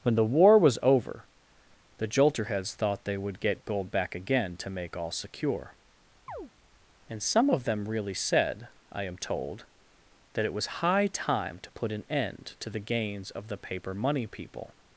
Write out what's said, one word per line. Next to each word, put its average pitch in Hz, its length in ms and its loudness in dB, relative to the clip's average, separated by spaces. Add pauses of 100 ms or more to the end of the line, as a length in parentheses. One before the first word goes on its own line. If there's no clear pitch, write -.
When 117 120 4
the 110 100 6
war 175 320 8
was 160 240 6
over, 127 440 2 (720)
the 113 80 -2
jolterheads 110 680 2
thought 101 320 -2
they 101 120 -2
would 98 220 -6
get 101 260 0
gold 101 260 -2
back 92 240 -2
again 98 420 -2
to - 120 -8
make 90 280 -8
all 85 140 -4
secure; 101 640 -6 (1300)
and 110 120 -6
some 277 300 4
of 127 140 2
them 104 220 0
really 104 280 -2
said, 113 520 2 (260)
I 101 120 -4
am 90 140 -6
told, 73 460 -4 (680)
that 107 100 0
it 85 80 -2
was - 280 -6
high 196 320 2
time 98 500 -2
to - 80 -18
put 110 200 -4
an 107 180 -6
end 120 520 -4
to - 80 -8
the 107 120 -4
gains 104 500 -4
of 107 180 -10
the 110 80 -4
paper 92 380 -8
money 123 320 -2
people. - 480 -12 (220)